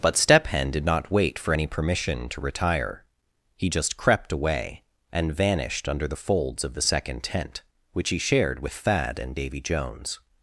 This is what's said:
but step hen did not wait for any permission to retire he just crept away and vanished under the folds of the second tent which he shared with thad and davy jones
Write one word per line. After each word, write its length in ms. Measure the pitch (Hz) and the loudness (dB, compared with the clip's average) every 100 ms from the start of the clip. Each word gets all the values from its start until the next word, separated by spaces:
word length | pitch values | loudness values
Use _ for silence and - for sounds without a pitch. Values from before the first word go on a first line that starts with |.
but 160 | 85 - | 2 2
step 300 | - 156 - | 6 6 6
hen 240 | 71 67 | -2 0
did 120 | 76 | 0
not 280 | 76 80 - | 2 0 2
wait 260 | 101 85 - | 2 2 0
for 160 | - | 0
any 160 | 78 76 | 0 0
permission 640 | - 78 90 - 65 62 | -2 0 0 -2 -4 -6
to 120 | - | -6
retire 640 | 69 - 87 80 53 - _ _ _ _ _ _ | -6 -2 0 0 -2 -8 _ _ _ _ _ _
he 120 | 92 | -2
just 280 | 80 - - | 0 -2 0
crept 340 | - 110 - | 4 2 2
away 540 | 73 78 73 - - _ _ _ | -2 0 0 -4 -12 _ _ _
and 240 | 85 82 | -2 -2
vanished 540 | 76 101 92 60 - - | 2 2 2 -2 -6 -4
under 180 | 71 73 | -2 -2
the 100 | 73 | -4
folds 460 | - 95 67 - | 0 0 0 -4
of 100 | 69 | -6
the 80 | 65 | -2
second 420 | - 73 - 64 | 0 0 -2 -8
tent 380 | - 90 73 - _ _ _ | -4 -4 -4 -10 _ _ _
which 180 | 90 - | -4 0
he 80 | 85 | -2
shared 420 | - 139 78 62 | 2 2 2 0
with 100 | 69 | -6
thad 480 | - - 104 57 - | -2 0 2 0 -6
and 160 | 64 | -6
davy 240 | 65 67 69 | -6 -6 -6
jones 600 | - 80 64 57 - - _ _ | -2 -2 -2 -8 -10 -12 _ _